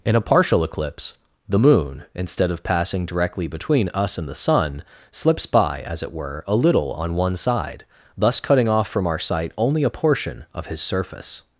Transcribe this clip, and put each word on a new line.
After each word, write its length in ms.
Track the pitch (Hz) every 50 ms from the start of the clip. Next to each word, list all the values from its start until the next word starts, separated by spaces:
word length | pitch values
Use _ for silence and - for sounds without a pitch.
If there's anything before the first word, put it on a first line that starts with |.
| _
In 120 | - 110
a 60 | 117
partial 420 | - - 139 170 180 - - 90 80
eclipse, 500 | 78 - - 76 73 - - - - - _ _ _ _ _ _
the 120 | - 98
moon, 480 | 101 120 147 143 90 73 69 69 76 - _ _
instead 360 | - 92 90 - - 92 87
of 120 | 87 80 _
passing 420 | - 92 85 85 - - 92 90
directly 420 | 85 87 87 87 87 - 98 90
between 420 | 78 - 80 - - 156 131 101 95
us 280 | - 98 101 98 -
and 120 | - 82 71
the 60 | 67
sun, 480 | - - - 160 127 82 73 71 73 - _ - - - _
slips 340 | - - - 156 160 160 -
by, 380 | - - 117 95 76 71 69 -
as 160 | - 80 80
it 120 | - - -
were, 320 | 78 73 69 71 76 -
a 80 | - 104
little 380 | 117 131 170 151 92 73 67 57
on 220 | 71 82 85 85
one 200 | 87 92 92 92
side, 480 | 90 - 123 120 110 76 - - - - _ _ _ _ _ _
thus 220 | - 101 117 123 -
cutting 300 | - - 143 131 117 110
off 180 | 110 110 104
from 180 | - - 104 92
our 140 | 85 80 80
sight 320 | - - 87 82 82 - -
only 240 | - 113 135 151 156
a 80 | 147
portion 560 | 123 - - - 156 143 - - - 62 - - _ -
of 120 | - 82
his 160 | - 80 78
surface. 640 | - - - 92 98 - - - - - - - _ _ _